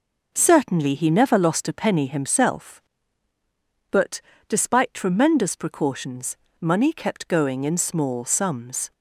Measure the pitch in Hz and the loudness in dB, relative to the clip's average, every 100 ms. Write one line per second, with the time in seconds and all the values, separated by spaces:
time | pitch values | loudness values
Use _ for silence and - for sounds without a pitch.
0 | _ _ _ - - 330 - 175 143 139 | _ _ _ 0 6 6 4 0 0 0
1 | 160 170 262 214 170 - - - 220 175 | 2 2 4 4 2 0 -6 -4 0 0
2 | 135 143 139 - 226 - - - _ _ | 0 -4 -2 0 0 0 -14 -20 _ _
3 | _ _ _ _ _ _ _ _ _ - | _ _ _ _ _ _ _ _ _ 0
4 | - - _ _ _ 220 - 240 - - | 0 -6 _ _ _ -4 0 0 0 -4
5 | 190 185 302 320 180 - 160 - 147 127 | -2 2 4 4 0 -4 -8 -2 -4 -4
6 | 139 127 - - _ _ 165 185 285 - | -10 -10 -10 -12 _ _ -2 2 0 0
7 | - - - 170 143 131 143 170 - 165 | -8 -8 -2 0 0 -2 -2 -2 -2 -2
8 | 139 123 120 - 196 127 120 123 - _ | -2 -4 -4 -2 -2 -4 -8 -10 -10 _